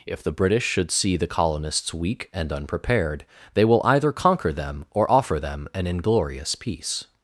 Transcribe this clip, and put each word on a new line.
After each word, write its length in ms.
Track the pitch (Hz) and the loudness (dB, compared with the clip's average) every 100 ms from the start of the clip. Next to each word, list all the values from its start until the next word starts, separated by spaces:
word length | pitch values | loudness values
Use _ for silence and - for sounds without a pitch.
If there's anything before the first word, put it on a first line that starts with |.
If 180 | - 87 | -8 -6
the 80 | 90 | -6
British 320 | 78 92 113 | 0 2 2
should 280 | - - 85 | 0 -2 0
see 260 | - 101 90 | 0 0 0
the 100 | 85 | 0
colonists 640 | - 82 78 76 - - | 0 0 0 -4 -6 -6
weak 360 | 82 85 123 - | -4 -4 -6 -8
and 180 | 92 78 | -6 -6
unprepared, 760 | 71 71 - - 120 80 73 - - - | -6 -6 -6 0 0 0 -6 -12 -20 -4
they 120 | - | 2
will 160 | 110 117 | 6 6
either 280 | - 139 147 | 6 4 2
conquer 400 | - 180 185 - | 2 2 2 -2
them 340 | 73 71 71 - | -4 -6 -8 -4
or 200 | 104 107 | 0 4
offer 300 | 127 135 76 | 4 4 -4
them 280 | 73 73 73 | -2 -8 -8
an 120 | 95 90 | -4 -2
inglorious 720 | 87 107 113 76 67 - - | 0 2 2 0 -6 -8 -6
peace. 500 | - - - - - _ | -6 -8 -6 -8 -10 _